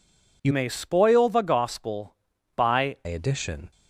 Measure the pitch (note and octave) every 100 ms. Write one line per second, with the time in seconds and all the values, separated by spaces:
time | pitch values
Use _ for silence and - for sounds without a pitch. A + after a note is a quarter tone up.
0 | _ _ _ _ C#3 C#3 B2 - - F3
1 | G#3+ A#3 A#3+ A3+ F3+ B2+ B2 - A2+ G#2
2 | G#2 _ _ _ _ - A#2+ B2 C#3 -
3 | F2 E2+ B2+ C#3 - D#2 F2 _